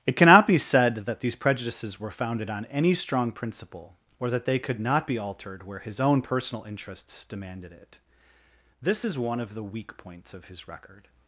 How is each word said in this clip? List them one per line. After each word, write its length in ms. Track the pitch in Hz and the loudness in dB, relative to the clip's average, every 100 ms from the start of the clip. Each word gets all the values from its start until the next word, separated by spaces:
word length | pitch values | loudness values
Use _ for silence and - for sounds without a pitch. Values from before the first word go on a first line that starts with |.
| - | -2
It 80 | |
cannot 320 | 131 165 190 208 | 6 10 10 10
be 100 | 165 | 4
said 480 | - 135 123 110 | 6 6 4 0
that 140 | 101 110 | -6 -4
these 160 | 123 | -4
prejudices 640 | 117 139 131 117 - 110 98 | 0 0 0 -4 -6 -10 -8
were 100 | 107 | -12
founded 400 | - 117 117 110 | -6 -4 -4 -4
on 160 | 104 110 | -6 -6
any 240 | 139 170 | 0 2
strong 360 | 175 - 131 120 | 2 0 0 -2
principle, 640 | - 113 - - 87 85 _ _ _ | -4 -8 -8 -14 -16 -18 _ _ _
or 120 | 123 | -2
that 140 | 123 | -2
they 120 | - 131 | 0 -2
could 220 | - 113 | -2 -4
not 260 | 113 147 | 0 0
be 120 | 160 113 | 0 -4
altered 460 | 101 98 101 95 | -4 -10 -14 -14
where 160 | 95 98 | -12 -10
his 200 | - 101 | -10 0
own 220 | 135 139 | 2 2
personal 420 | 123 127 - 113 107 | 2 -4 -2 -10 -10
interests 560 | 104 - 92 - - | -12 -12 -16 -14 -16
demanded 460 | - 101 95 92 87 | -12 -12 -10 -12 -16
it. 280 | 85 - - _ _ _ _ _ _ _ _ | -18 -20 -20 _ _ _ _ _ _ _ _
This 240 | 143 214 | -2 -2
is 160 | 233 143 | -2 -2
one 220 | 117 120 | -2 -2
of 140 | 113 | -6
the 80 | 107 | -8
weak 340 | 101 110 104 - | -8 -10 -12 -16
points 360 | 92 87 - | -18 -18 -16
of 120 | 95 | -18
his 240 | - 90 - | -16 -18 -16
record. 400 | 82 - 98 _ _ | -16 -18 -20 _ _